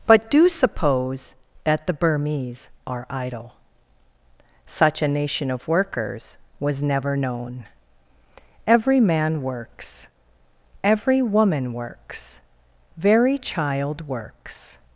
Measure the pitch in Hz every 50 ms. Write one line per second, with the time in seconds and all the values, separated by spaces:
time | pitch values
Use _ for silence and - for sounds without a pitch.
0 | - - 220 214 - - - 294 339 359 - - - 226 - - 185 147 135 127
1 | 127 131 131 135 - - - _ _ _ _ - _ 156 151 156 - - 160 -
2 | 175 165 156 147 147 147 151 143 127 123 120 - - - - - _ - 127 123
3 | 127 _ 131 131 127 127 123 117 117 113 - _ _ _ _ _ _ _ _ _
4 | _ _ _ _ _ _ - _ _ _ _ _ _ - - - 160 156 - -
5 | 156 143 143 147 147 143 - - 147 131 127 123 - - 160 180 196 - - 123
6 | 110 107 107 113 - - - - - _ _ - 143 143 143 135 143 143 139 139
7 | 131 143 143 139 135 127 123 120 120 120 123 127 113 - _ _ _ _ _ _
8 | _ _ _ _ _ _ _ - _ _ _ _ - - 233 226 220 269 269 269
9 | 233 180 165 156 156 156 160 151 131 131 127 120 113 - - - - - - -
10 | - - _ _ _ _ _ _ _ _ _ _ _ _ - - - 202 220 214
11 | - 269 262 269 262 220 196 214 220 202 165 139 127 123 117 120 120 117 - -
12 | - - - - - - - - _ _ _ _ _ _ _ _ _ _ - 165
13 | 160 202 214 233 240 262 277 269 - - - 175 151 143 139 139 139 143 151 151
14 | 156 143 131 117 107 - - _ _ - - - - - - _ _ _ _